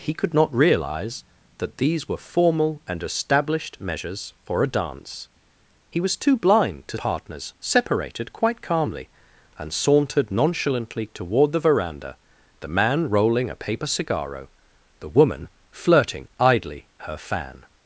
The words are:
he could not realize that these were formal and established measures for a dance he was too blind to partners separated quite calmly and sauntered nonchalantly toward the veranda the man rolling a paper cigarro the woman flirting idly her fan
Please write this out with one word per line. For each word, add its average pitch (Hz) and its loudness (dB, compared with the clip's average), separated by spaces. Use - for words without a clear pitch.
he 156 -4
could 170 -2
not 151 4
realize 104 0
that - -6
these 156 -2
were 87 -6
formal 156 2
and 87 -6
established 147 -2
measures 87 -8
for 95 0
a 139 2
dance 85 -6
he 165 -2
was 180 -2
too 277 4
blind 175 2
to - -8
partners 85 -6
separated 113 -2
quite 226 -2
calmly 120 -2
and 80 -8
sauntered 143 2
nonchalantly 120 -2
toward 120 2
the 165 -2
veranda 90 0
the 76 -8
man 117 2
rolling 113 2
a 71 -8
paper 117 -6
cigarro 71 -4
the 78 -10
woman 90 4
flirting 127 2
idly 113 2
her 85 -8
fan 65 -8